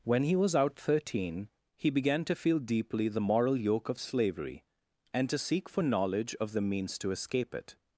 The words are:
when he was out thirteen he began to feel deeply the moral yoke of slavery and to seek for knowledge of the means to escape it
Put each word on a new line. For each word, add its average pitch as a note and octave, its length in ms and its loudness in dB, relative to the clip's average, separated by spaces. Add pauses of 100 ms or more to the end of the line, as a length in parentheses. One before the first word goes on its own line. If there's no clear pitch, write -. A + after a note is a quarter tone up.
when A#2+ 200 2
he D#3+ 120 2
was F#3 200 2
out C#3+ 220 2
thirteen G2+ 720 -2 (260)
he D#3 160 0
began C#3 340 2
to F3 100 -2
feel E3 220 0
deeply A2 500 0
the G#2+ 140 -2
moral A2+ 340 2
yoke A2 320 2
of B2+ 120 -4
slavery F2 640 -2 (500)
and C3 160 0
to D3+ 80 -2
seek E3+ 300 -2
for - 160 -2
knowledge G#2+ 580 0
of G#2+ 140 -4
the G#2+ 80 0
means G2 380 -2
to F#2+ 120 -4
escape - 440 -4
it - 240 -12 (180)